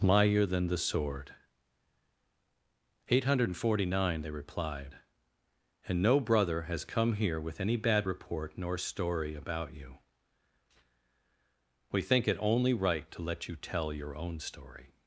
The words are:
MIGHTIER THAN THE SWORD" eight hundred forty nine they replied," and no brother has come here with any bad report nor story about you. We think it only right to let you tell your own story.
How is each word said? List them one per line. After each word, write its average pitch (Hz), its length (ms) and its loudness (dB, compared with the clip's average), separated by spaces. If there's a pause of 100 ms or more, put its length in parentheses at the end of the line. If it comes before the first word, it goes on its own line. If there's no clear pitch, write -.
MIGHTIER 104 440 6
THAN 90 180 0
THE 87 140 0
SWORD" 71 560 -4 (1700)
eight 123 160 4
hundred 123 300 2
forty 101 360 0
nine 92 300 0
they 76 100 -6
replied," 73 680 -6 (920)
and 90 140 2
no 127 200 4
brother 98 400 2
has 82 240 -4
come 113 300 0
here 92 220 0
with 80 220 -6
any 104 160 0
bad 107 320 2
report 85 540 -4
nor 87 180 -2
story 82 560 -2
about 76 400 -6
you. 67 240 -14 (1900)
We 95 120 0
think 127 240 2
it 92 120 2
only 120 360 2
right 87 340 0
to - 140 -8
let 82 240 -4
you 87 80 -6
tell 80 360 -4
your 73 240 -6
own 82 220 -6
story. - 540 -14 (160)